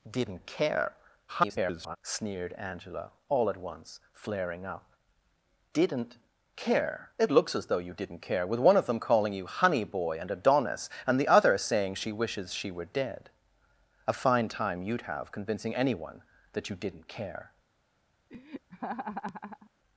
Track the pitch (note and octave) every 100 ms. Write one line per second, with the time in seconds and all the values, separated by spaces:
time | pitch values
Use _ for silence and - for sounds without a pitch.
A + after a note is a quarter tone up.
0 | A#2 B2+ A2+ F2 - - - - A#1 -
1 | - _ _ - E3 A2+ F#2 E2 D#2+ D#2+
2 | - - A2 F#2+ F2+ - G2 F2+ F#2 E2
3 | - _ _ C#3 G#2+ F#2 F2+ D#2+ - -
4 | _ - - G2+ F2+ F2 F#2+ E2 _ _
5 | _ _ _ _ _ _ _ C#4+ E4 C3
6 | A#2 - _ _ _ - A3+ G3 D#2+ -
7 | - - A3+ D3 D#3 A2 - F#2 F2+ F2
8 | F#2+ E2+ - G2+ F#2 A#2 C#3+ G3 - A#2
9 | - A2+ G#2 G2 F2+ - F#3 C#3+ G#2 F#2+
10 | E2+ D#2+ F2+ F#2 C3 C#3+ G#2+ G#1+ - -
11 | - B2+ C#3+ F#3 E3+ G2 - A2 F#2+ F#2+
12 | A2+ G#2 A2+ - F#2 - G2+ F2 E2+ C3+
13 | B2+ - - _ _ _ _ _ _ _
14 | - - C3+ B2 A2 - G#2+ F2+ F#2+ A#2+
15 | - D2+ B1 - G#2 G#2+ A#2 A2+ C3+ F#2
16 | D2 - _ _ _ G#2+ - G2 G#2 F2
17 | - - G2 D#2+ - _ _ _ _ _
18 | _ _ _ A#3+ C#4 D#4 _ F#3 F#3+ A3+
19 | - G3+ G3 - G3+ G#3+ G#3 _ _